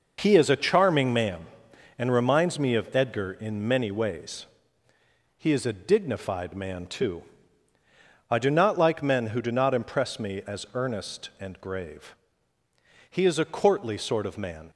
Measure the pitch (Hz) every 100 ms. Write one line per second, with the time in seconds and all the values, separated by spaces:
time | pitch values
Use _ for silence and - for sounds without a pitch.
0 | _ - 202 196 135 135 - 175 190 151
1 | 127 117 107 87 82 - _ - - -
2 | 120 123 123 147 175 147 135 113 95 131
3 | 131 107 95 92 110 104 107 131 110 101
4 | 110 80 - - - _ _ _ _ _
5 | _ _ _ _ 160 139 123 98 90 214
6 | 175 104 - 92 90 98 95 90 90 -
7 | 117 85 - _ _ _ _ _ _ _
8 | _ _ _ 117 131 151 202 180 165 160
9 | 143 131 113 117 117 120 135 127 110 -
10 | 123 - 104 98 101 101 - 123 131 107
11 | - - - _ 95 92 95 95 85 78
12 | - - _ _ _ _ _ _ _ _
13 | _ - 185 151 156 - 202 175 117 101
14 | - 113 101 107 95 80 80